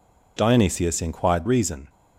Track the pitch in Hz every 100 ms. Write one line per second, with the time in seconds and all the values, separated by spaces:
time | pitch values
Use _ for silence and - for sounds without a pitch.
0 | _ _ _ - 107 123 92 - 85 -
1 | 82 - 92 87 87 127 90 71 69 _
2 | _